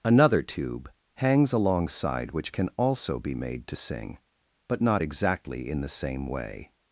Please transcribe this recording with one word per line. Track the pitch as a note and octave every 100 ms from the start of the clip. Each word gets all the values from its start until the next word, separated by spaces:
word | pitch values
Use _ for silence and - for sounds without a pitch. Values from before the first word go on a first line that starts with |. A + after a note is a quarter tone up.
Another | A2+ A#2+ D3 G2+
tube | C2 - C2+ A#1+ C2 _ _ -
hangs | C3 C#3 C#3
alongside | A#2 G2 F2+ E2 - D#2+ B1 A#1+
which | D#2+ -
can | - F#2
also | - B2+ C3 - C2
be | C#2+
made | B1 B1+ B1 A#1+
to |
sing, | - - A#1+ A1 - _ _ _ _ -
but | B2
not | A#2 G#2
exactly | D#2+ - G2 F#2 - B1 B1
in | D2
the | C#2+
same | - C2+ C2+ C2
way. | C2+ A1 G1+ - _ _